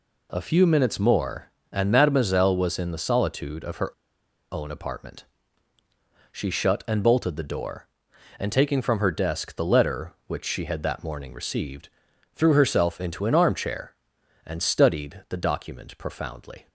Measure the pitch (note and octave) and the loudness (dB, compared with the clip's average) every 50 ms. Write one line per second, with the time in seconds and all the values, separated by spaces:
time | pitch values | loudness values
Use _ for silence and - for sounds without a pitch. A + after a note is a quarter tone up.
0 | _ _ _ _ _ _ - - - - D3+ F3 F#3 E3+ D#3+ D3 C3+ A#2+ - - | _ _ _ _ _ _ -6 -6 -2 2 4 4 6 6 6 4 2 2 0 2
1 | G2 A#2 A2+ E2+ C#2 B1 A1 A#1 - _ _ _ _ _ - G2+ G2 G2 A2 B2+ | 2 4 4 4 2 -2 -6 -10 -12 _ _ _ _ _ -4 -2 0 4 4 4
2 | D3 D3+ C#3 C#3 A#2+ F#2+ F#2 F#2 F#2 G2 F#2+ F2+ F2+ F2 - - F2+ F2 E2+ E2 | 4 4 4 2 2 2 4 4 4 4 4 2 0 0 -2 -4 -4 -4 -4 -6
3 | - - A#2+ B2 A#2 E2 - - D#2 C#2+ D2+ D#2 - - G2 - G2 - _ _ | -4 0 0 2 2 0 -2 -6 -8 -8 -8 -8 -8 -10 -6 -4 -6 -6 _ _
4 | _ _ _ _ _ _ _ _ _ _ - E2 D2 D2 C#2 C2 - C#2 B1 - | _ _ _ _ _ _ _ _ _ _ -8 -6 -6 -6 -10 -8 -8 -8 -8 -8
5 | - B1 - - - _ _ _ _ _ _ _ _ _ _ _ _ _ _ _ | -12 -14 -16 -16 -20 _ _ _ _ _ _ _ _ _ _ _ _ _ _ _
6 | _ _ _ _ _ _ _ - - F#2+ F#2 - - G2 G2 - - - A2 G#2+ | _ _ _ _ _ _ _ -4 -4 -4 -4 0 0 0 0 0 -2 -2 -2 2
7 | G2 A#2 B2 B2+ - F#2 D2+ D#2+ D#2 C#2+ D2 C2+ A1+ G1+ G1+ G1+ - _ _ _ | 4 4 4 4 2 -2 -4 -4 -6 -6 -6 -6 -6 -8 -10 -12 -16 _ _ _
8 | _ _ _ - - - - - G2+ G#2 - C3 D3 - C#3+ C3+ - - A#2 G2 | _ _ _ -20 -20 -20 -8 -6 -4 0 2 2 2 2 0 -2 0 0 0 2
9 | G#2 F#2+ E2 - F#2+ F2 D#2 - - - - - E2+ F2 G#2+ - - D2+ C2+ C2 | 2 0 2 0 -2 -2 -2 -4 -8 -10 -6 -4 0 4 4 4 4 2 0 -6
10 | D#2 E2+ _ _ _ _ E2 D#2 - - - - E2+ D2+ E2 D#2 D#2 D#2 - - | -8 -10 _ _ _ _ -8 -6 -6 -6 -6 -6 -4 -4 -4 -4 -2 -4 -4 -4
11 | - D#2+ D2+ D2 C#2 C2 B1 A#1+ - - - A#2+ E2 C#2 C2+ C#2+ - - _ _ | -6 -8 -6 -6 -8 -12 -12 -10 -10 -6 -4 -4 -4 -4 -8 -12 -16 -20 _ _
12 | _ _ _ _ _ _ _ - D#3+ E3 C#3+ D3 C3+ - - G#2 F2 F2 - - | _ _ _ _ _ _ _ 2 4 4 6 6 4 4 4 2 2 2 0 -4
13 | F#2 E2+ E2 - G2 A2 C3+ E3 F3+ C#3 - - - - - - - - _ _ | -6 -6 -4 -2 -2 2 2 4 4 2 0 -2 -4 -6 -6 -6 -10 -14 _ _
14 | _ _ _ _ _ _ _ _ _ - E2 E2 - - - - C#3+ B2 E2 D2+ | _ _ _ _ _ _ _ _ _ -10 -6 -4 -4 -4 4 4 4 4 4 0
15 | D2 C#2 - F2+ - _ - F2+ F2 E2+ D2+ - - - C2+ B1 G#1 - - _ | -6 -8 -12 -16 -10 _ -6 -2 0 -2 -2 -2 -6 -12 -14 -12 -14 -18 -18 _
16 | - D#2 - - D2 B1 A#1+ A#1+ - - - - - _ | -10 -10 -8 -6 -8 -8 -8 -12 -14 -16 -16 -16 -16 _